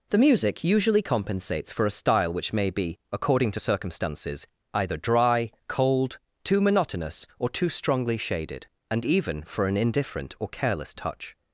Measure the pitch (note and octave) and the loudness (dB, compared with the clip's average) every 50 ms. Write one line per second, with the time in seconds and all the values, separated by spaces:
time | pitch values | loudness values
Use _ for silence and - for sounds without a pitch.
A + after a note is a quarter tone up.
0 | _ _ - G3+ B3+ D4+ C4 F#3 - G#2 - - - E3+ G3+ G#3+ F#3+ A3+ G#3 G#3+ | _ _ 4 6 6 6 6 6 4 0 0 0 0 2 2 4 4 4 2 2
1 | - - C3 G#2+ G2 - G2 F#2 - - F2 D#2 - - - - A2 G#2 - - | 2 2 0 0 0 -2 -2 -2 0 0 -2 -2 -4 -6 -2 0 0 0 0 0
2 | - C3 A#2 G#2 F2+ E2+ E2+ F2 - - - G#2+ G2+ F#2+ F#2 G#2 F#2 E2+ E2+ _ | 2 2 4 4 2 0 -2 -2 -4 -2 -2 0 0 0 0 -2 -2 -2 -4 _
3 | _ _ - - - - C3+ B2+ C3 G#2+ F#2+ G#2 - - G#2 F#2 - F2+ - - | _ _ -8 -4 0 0 2 2 2 0 0 -2 0 0 0 0 -2 -8 -4 -4
4 | G2 E2 D2+ - - D2 C#2+ C#2+ - _ _ _ _ _ - G#2 G2 F2 E2+ D2+ | -4 -2 -2 -2 -4 -4 -4 -6 -8 _ _ _ _ _ -4 -2 -2 -2 -4 -4
5 | - - A#2 A#2 A#2+ B2 A#2+ A#2+ A#2 A2 _ _ _ - - - C3 C3 C3+ C3 | 0 2 2 4 4 4 2 2 0 -4 _ _ _ -6 -2 0 2 2 4 2
6 | C3 B2+ - - _ _ _ _ _ - G3 G3+ G3+ G3+ G3+ G3+ E3 - - F2+ | 0 -2 -4 -12 _ _ _ _ _ 0 2 4 4 4 4 2 0 0 -4 -6
7 | D#2+ D2+ - - - _ _ _ B2 A#2+ - - F3+ E3+ - - - - C3+ B2+ | -6 -6 -8 -10 -12 _ _ _ -4 -2 0 0 0 0 0 0 0 0 0 0
8 | B2 A#2 A#2 A2 - - G2+ E2 D#2+ C#2+ C#2+ C2 - _ _ _ _ _ A2+ A2+ | 0 -2 -2 -2 -2 -4 -2 -4 -4 -6 -8 -12 -12 _ _ _ _ _ -4 -2
9 | - C#3 E3 F#3+ - - D#2 D2+ D#2 - - - G2 F#2+ G2 G2+ A#2 A#2 A2 C#3 | 0 2 2 2 2 -2 -6 -6 -8 -6 -2 0 0 2 2 2 2 2 0 0
10 | C#3 - - D2+ C#2 C2 - _ G#2+ - - - - B2 G2+ D#2 C#2 - - - | -2 -2 -6 -8 -8 -8 -8 _ -8 -8 -6 -4 -2 -2 -2 -2 -4 -8 -10 -6
11 | - E2 - _ - - - _ _ _ | -6 -6 -6 _ -16 -18 -18 _ _ _